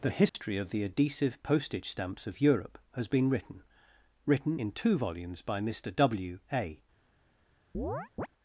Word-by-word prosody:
The - - +2
History 110 - +2
of 100 -2 -4
the 105 -1 0
Adhesive 140 +6 +1
Postage 145 -9 +1
Stamps 95 -1 -5
of 100 -4 -8
Europe 145 -3 +4 0.2
has 120 -4 -3
been 130 -1 +4
written 130 -2 -2 0.6
written 145 +2 +3
in 105 -9 -3
two 210 - +3
volumes 85 +1 -5
by 100 -1 -3
Mister 110 +2 -3
W. 100 - +2
A. 105 - -2
115 Hz, 140 wpm, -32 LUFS, 95-140 Hz, 0.6 s, Europe